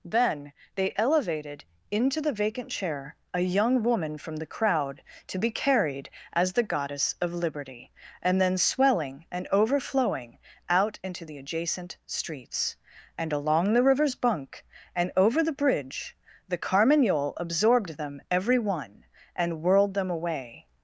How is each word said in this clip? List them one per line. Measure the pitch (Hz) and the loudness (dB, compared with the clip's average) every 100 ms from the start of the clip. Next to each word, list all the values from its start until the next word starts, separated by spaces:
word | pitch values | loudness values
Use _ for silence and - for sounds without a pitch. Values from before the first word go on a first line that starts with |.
Then, | 175 220 240 147 143 _ - | 0 2 2 0 -8 _ -10
they | - 180 | -2 -2
elevated | - 240 311 196 156 147 147 - _ _ | 2 2 2 2 -4 -6 -12 -16 _ _
into | 208 254 311 | 0 2 2
the | 294 | -2
vacant | 202 208 220 233 | 0 -2 -2 -8
chair | - 185 143 135 - _ | -4 -2 -2 -6 -16 _
a | 175 | -2
young | 180 185 226 254 | 2 2 4 2
woman | 226 226 156 151 | 2 2 0 -4
from | - 156 | -6 -6
the | 156 | -8
crowd | - 220 165 139 143 - - - | 0 2 2 0 -6 -16 -20 -8
to | 185 | -4
be | 226 | -2
carried | - 277 262 160 139 - - - | -2 2 2 2 -4 -12 -20 -4
as | - 185 | 0 0
the | 185 | 0
Goddess | 220 151 139 143 - - | 0 -2 -4 -4 -4 -2
of | 175 | -4
Liberty, | 175 170 151 139 123 123 _ - - | 0 -2 -4 -10 -14 -20 _ -20 -4
and | 180 185 | 0 2
then | 185 185 | 2 2
swelling | - - 269 202 139 139 - | -2 2 4 4 -2 -8 -10
and | 180 - | -8 0
overflowing | 202 220 277 - 269 240 147 120 - - - - | 2 4 0 0 0 0 -2 -8 -20 -20 -20 0
out | 180 214 - | 2 2 -2
into | 190 175 160 | -10 -10 -12
the | 143 | -12
adjacent | 139 165 165 - 127 - - | -6 -6 -4 -6 -10 -14 -10
streets, | - - 143 120 - - - _ - - - | -8 -6 -10 -8 -6 -6 -8 _ -20 -16 -6
and | 160 | -4
along | 147 147 156 196 | -2 2 2 4
the | 233 | 4
river's | 262 269 294 - | 4 4 0 0
bunk, | 247 170 135 - _ - - 180 | 0 0 -6 -16 _ -20 -10 -4
and | 180 - | 0 4
over | 202 269 | 4 4
the | 320 277 | 0 2
bridge, | 285 165 131 - - _ _ - _ | 2 2 -2 -10 -12 _ _ -20 _
the | 180 | -6
Carmagnole | - 190 233 302 233 156 143 - | 0 2 4 4 4 2 -2 -4
absorbed | 170 165 214 247 185 151 | -6 0 4 4 0 -8
them | 143 143 - | -8 -8 -2
every | 180 202 254 | -2 2 0
one | 208 170 107 104 _ _ - - | 2 -2 -4 -14 _ _ -14 -4
and | 170 160 | -2 0
whirled | 170 196 202 196 | 2 4 4 0
them | 190 | -2
away. | 165 170 151 123 120 _ _ | -2 -2 -4 -6 -16 _ _